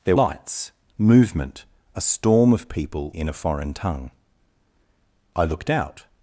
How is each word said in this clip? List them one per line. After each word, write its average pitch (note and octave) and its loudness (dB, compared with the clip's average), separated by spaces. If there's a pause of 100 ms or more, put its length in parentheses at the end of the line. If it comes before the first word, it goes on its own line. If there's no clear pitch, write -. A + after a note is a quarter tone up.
There F#2 2
lights, - -4 (240)
movement, G#2+ 4 (300)
a - -8
storm A#2 2
of - -2
people D2+ -8
in D#2+ -6
a D2+ -6
foreign D2 -6
tongue. C#2 -8 (1200)
I F2 0
looked D#2 -4
out. A2 -4 (160)